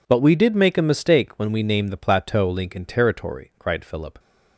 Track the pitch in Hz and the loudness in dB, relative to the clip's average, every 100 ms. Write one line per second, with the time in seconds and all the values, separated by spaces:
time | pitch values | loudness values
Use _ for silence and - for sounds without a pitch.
0 | _ 123 143 165 233 208 190 180 156 147 | _ 4 4 4 2 2 2 2 0 -2
1 | - 156 104 - 107 110 107 104 104 95 | 2 2 2 -6 -4 -2 0 -2 -2 -6
2 | - 95 - 107 92 90 90 95 90 123 | 0 0 0 -2 0 -2 -6 -10 -6 0
3 | 120 - 87 65 - _ - 80 - 85 | 0 -2 -10 -12 -16 _ -6 -6 -8 -12
4 | 73 - _ _ _ | -12 -16 _ _ _